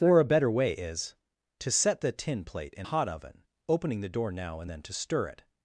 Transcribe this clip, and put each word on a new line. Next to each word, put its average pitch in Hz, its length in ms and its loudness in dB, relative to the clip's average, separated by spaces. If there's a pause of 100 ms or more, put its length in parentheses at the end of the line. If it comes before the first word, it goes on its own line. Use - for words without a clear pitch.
Or 175 180 8
a 151 60 6
better 139 240 4
way 113 240 2
is, 82 400 -8 (460)
to - 100 -6
set - 320 2
the 131 100 0
tin 117 320 -6
plate 78 300 -10
in 95 140 -10
hot 151 220 0
oven, 76 360 -12 (220)
opening 156 340 0
the 101 80 -4
door 113 220 -2
now 87 300 -6
and 85 100 -10
then 78 140 -10
to - 120 -14
stir 120 340 -4
it. - 160 -14 (200)